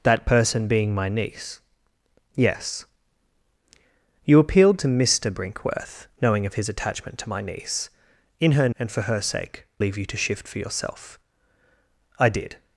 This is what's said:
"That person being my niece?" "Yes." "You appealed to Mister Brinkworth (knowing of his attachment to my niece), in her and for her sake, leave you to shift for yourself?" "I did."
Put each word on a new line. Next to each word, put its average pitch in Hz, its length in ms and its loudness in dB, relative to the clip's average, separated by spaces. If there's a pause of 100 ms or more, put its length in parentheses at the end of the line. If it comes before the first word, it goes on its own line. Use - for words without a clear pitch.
"That 113 220 2
person 113 420 2
being 104 280 2
my 98 140 -2
niece?" - 500 -6 (720)
"Yes." - 520 -2 (1400)
"You 147 140 8
appealed 190 400 6
to - 80 -2
Mister 127 420 2
Brinkworth - 800 -8 (120)
(knowing 107 280 2
of - 80 -8
his 104 120 -4
attachment - 520 -8
to - 100 -12
my 101 140 -6
niece), - 480 -8 (480)
in 160 140 4
her 139 180 4 (100)
and 117 100 -4
for - 120 -4
her 110 180 -2
sake, - 460 -8 (120)
leave 101 180 -2
you 101 80 -6
to - 120 -8
shift - 300 -6
for - 120 -10
yourself?" - 600 -8 (1000)
"I 123 100 6
did." 98 280 -4 (200)